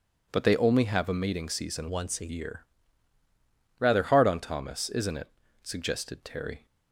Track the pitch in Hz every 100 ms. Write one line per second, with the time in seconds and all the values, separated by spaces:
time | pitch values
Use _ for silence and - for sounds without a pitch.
0 | _ _ _ 98 - 101 117 123 113 101
1 | 87 90 95 90 80 - 82 - 80 90
2 | 87 - 82 82 80 - _ _ _ _
3 | _ _ _ _ _ _ _ _ 123 107
4 | 90 139 113 85 - 76 67 - - -
5 | 101 76 - _ _ _ - 90 82 -
6 | - - - - - - _ _ _